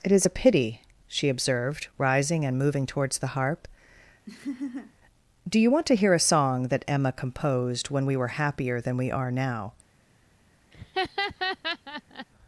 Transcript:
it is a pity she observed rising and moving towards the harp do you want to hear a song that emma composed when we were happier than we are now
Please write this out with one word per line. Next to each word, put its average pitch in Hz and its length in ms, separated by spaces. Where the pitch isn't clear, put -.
it 190 80
is 196 140
a 175 60
pity 131 520
she - 200
observed 127 600
rising 139 480
and 127 120
moving 139 280
towards 135 320
the 135 160
harp 135 340
do 220 100
you 226 120
want 320 160
to 277 80
hear 196 180
a 165 60
song 131 480
that 131 200
emma 143 240
composed 123 800
when 139 160
we 135 120
were 123 100
happier 131 520
than 127 160
we 127 160
are 127 200
now 123 420